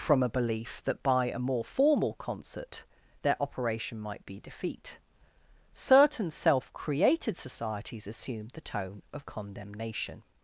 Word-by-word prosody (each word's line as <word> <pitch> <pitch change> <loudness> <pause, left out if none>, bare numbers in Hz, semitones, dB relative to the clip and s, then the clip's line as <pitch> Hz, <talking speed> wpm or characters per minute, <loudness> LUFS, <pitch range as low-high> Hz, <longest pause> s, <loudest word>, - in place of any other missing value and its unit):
From 145 -5 +4
a 125 - +1
belief 115 -1 -3
that - - -2
by 130 -2 +3
a 120 - -4
more 125 -1 -1
formal 285 - +3
concert - - -4 0.4
their 140 - +3
operation 115 -5 -3
might 105 -1 -8
be 95 0 -11
defeat, - - -8 0.8
certain 265 - +7
self 140 -3 +3
created 165 - +1
societies 110 -4 -2
assumed 110 +1 -3
the 160 - -12
tone 100 -6 -5
of 145 -1 -11
condemnation. 105 +1 -7
120 Hz, 130 wpm, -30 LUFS, 110-145 Hz, 0.8 s, certain